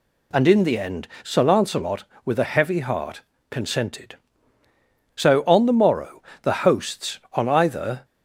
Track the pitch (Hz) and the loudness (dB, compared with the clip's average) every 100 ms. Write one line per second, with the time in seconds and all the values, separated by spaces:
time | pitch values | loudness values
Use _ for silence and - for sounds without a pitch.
0 | _ _ _ 143 135 208 175 110 92 87 | _ _ _ 2 4 4 2 -2 -4 -8
1 | - - - - 135 202 202 143 85 101 | -12 -18 -2 0 4 2 2 -4 -4 -8
2 | - - - 117 117 156 151 175 127 92 | -10 -12 -4 -2 0 0 0 -4 -4 -6
3 | 73 - _ _ _ 131 104 - 113 - | -6 -14 _ _ _ -8 -4 -4 -4 -8
4 | - - _ _ _ _ _ _ _ _ | -20 -20 _ _ _ _ _ _ _ _
5 | _ - 156 139 175 180 240 240 202 87 | _ 0 2 2 4 4 4 4 2 2
6 | 69 - - - 135 107 190 113 - - | -8 -18 -20 -6 -4 0 2 2 -4 -10
7 | - - _ - 120 147 170 98 90 127 | -12 -12 _ -4 0 2 0 -2 -8 -8
8 | _ _ | _ _